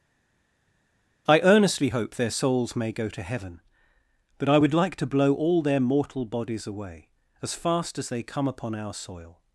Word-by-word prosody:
I 155 +1 +8
earnestly 185 -7 +6
hope 120 -4 -4
their 120 -3 -1
souls 125 -2 -1
may 110 -2 -3
go 110 -1 -5
to - - -11
heaven, 95 -9 -9 0.7
but 140 - -5
I 145 +2 +6
would 150 +1 +4
like 175 +3 +1
to 150 - -3
blow 140 +1 +3
all 165 +3 +1
their 140 -2 +1
mortal 130 0 0
bodies 115 -1 -6
away, 100 -7 -12 0.3
as - - -5
fast 170 -2 -2
as 135 -1 -6
they 120 -2 -5
come 140 +2 -3
upon 115 -3 -7
our 105 -1 -9
soil." 85 -2 -14
130 Hz, 175 wpm, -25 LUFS, 110-145 Hz, 0.7 s, I